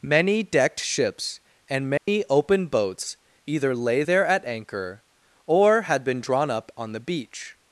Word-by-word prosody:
Many 180 Hz, +9 st, +3 dB
decked 210 Hz, -, +2 dB
ships -, -, -2 dB, 0.3 s
and 135 Hz, -1 st, -3 dB
many 200 Hz, +9 st, 0 dB
open 170 Hz, +7 st, +3 dB
boats 100 Hz, -9 st, -2 dB, 0.3 s
either 140 Hz, -4 st, -1 dB
lay 120 Hz, +3 st, +1 dB
there 180 Hz, +6 st, +3 dB
at 190 Hz, +1 st, +2 dB
anchor, 105 Hz, -4 st, -8 dB, 0.5 s
or 210 Hz, +7 st, +6 dB
had 140 Hz, -7 st, 0 dB
been 125 Hz, -2 st, -2 dB
drawn 135 Hz, +5 st, 0 dB
up 110 Hz, -, -6 dB
on 115 Hz, -1 st, -9 dB
the 110 Hz, -, -8 dB
beach. 140 Hz, -, -8 dB
145 Hz, 155 wpm, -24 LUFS, 120-190 Hz, 0.5 s, or